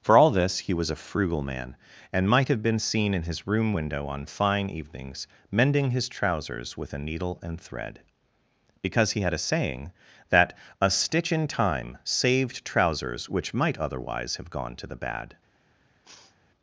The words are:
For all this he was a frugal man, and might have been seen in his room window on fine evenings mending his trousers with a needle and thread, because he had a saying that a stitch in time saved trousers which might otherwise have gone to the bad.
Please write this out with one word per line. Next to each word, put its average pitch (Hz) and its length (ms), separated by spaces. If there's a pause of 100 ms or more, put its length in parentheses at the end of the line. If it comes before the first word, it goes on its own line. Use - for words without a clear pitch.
For 110 160
all 147 140
this 95 280
he - 140
was 82 160
a 78 60
frugal 85 480
man, 64 340 (340)
and 95 180
might 127 180
have 117 160
been 113 160
seen 104 340
in 87 100
his 80 220
room 110 280
window 73 360
on 71 180
fine 101 440
evenings 73 580 (240)
mending 139 400
his 123 160
trousers 73 720
with 76 160
a 73 60
needle 80 420
and 82 180
thread, 55 400 (800)
because 104 300
he 107 100
had 90 120
a 78 40
saying 76 540 (380)
that 87 280 (240)
a 98 80
stitch - 440
in 160 160
time 69 560
saved 127 600
trousers 73 640
which - 240
might 147 240
otherwise 60 600
have - 120
gone 62 280
to - 100
the - 80
bad. 57 400 (1300)